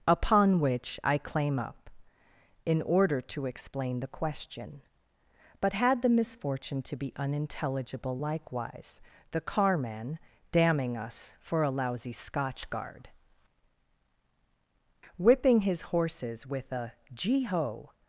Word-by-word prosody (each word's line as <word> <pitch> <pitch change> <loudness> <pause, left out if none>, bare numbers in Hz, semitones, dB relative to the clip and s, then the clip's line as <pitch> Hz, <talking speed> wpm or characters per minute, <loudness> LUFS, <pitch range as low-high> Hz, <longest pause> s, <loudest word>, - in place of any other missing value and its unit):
Upon 195 +2 +6
which 125 -4 0
I 140 +2 +4
claim 145 -2 -1
up, 115 - -9 0.8
in 160 -1 +3
order 175 -5 +4
to 140 +2 -6
explain 125 0 -4
the 135 - -5
question, 150 0 -7 0.8
but 195 0 +1
had 245 +4 +4
the 250 - +4
misfortune 145 - 0
to 145 - -6
be 135 0 -6
unintelligible 135 -3 -3
likewise, 150 -4 -5 0.3
the 165 - -1
carman 145 - 0 0.3
damning 155 -8 +4
us 115 +2 -6
for 160 -1 0
a 145 - +3
lousy 125 -2 -3
Scotch 135 0 -3
guard, - - -8 2.1
whipping 245 +3 +7
his 185 -4 0
horses 160 -9 -2
with 135 -1 -6
a 120 -2 -5 0.2
"Gee 250 - +2
ho!" 180 - -3
145 Hz, 115 wpm, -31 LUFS, 130-175 Hz, 2.1 s, whipping